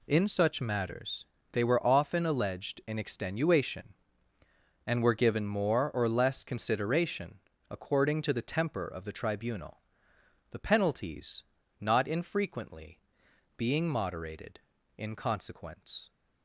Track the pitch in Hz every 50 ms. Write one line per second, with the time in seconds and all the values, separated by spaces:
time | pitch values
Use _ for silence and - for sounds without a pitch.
0 | _ - 139 165 190 208 - - 170 156 - - 127 110 104 101 92 - - -
1 | - - - - - _ _ _ _ _ - 123 120 120 123 120 - 120 131 139
2 | 151 - - 170 170 165 151 127 107 98 92 95 98 - - - - - 110 110
3 | 104 - - - 104 92 95 107 143 175 175 151 127 - - - - - - _
4 | _ _ _ _ _ _ _ _ _ _ _ _ _ _ _ _ _ - 123 120
5 | 117 120 113 - 123 117 104 107 104 101 104 101 101 104 110 120 139 147 - 127
6 | 120 113 113 120 127 135 139 - - - 135 117 - - 113 101 101 104 127 165
7 | 175 - - - 87 85 - - _ _ _ _ _ _ - - - - 147 139
8 | 139 147 151 156 - - 131 120 - - - 160 165 156 - 98 85 - - 92
9 | 95 104 - - - 110 107 101 110 120 117 92 73 71 - _ _ _ _ _
10 | _ _ _ _ _ _ _ _ _ _ - - - - 202 226 202 165 - -
11 | - 85 73 62 - - - - _ _ _ _ _ _ _ _ 104 107 113 127
12 | 139 147 160 170 170 - - 202 202 180 - 123 104 - - 80 80 80 85 _
13 | _ _ _ _ _ _ _ _ _ _ _ - 117 120 131 156 170 170 143 113
14 | 101 90 90 82 82 80 80 82 - - - - _ _ _ _ _ _ _ -
15 | 107 107 110 - - 127 110 95 - - 90 - - 80 80 _ _ - - -
16 | - - _ _ _ _ _ _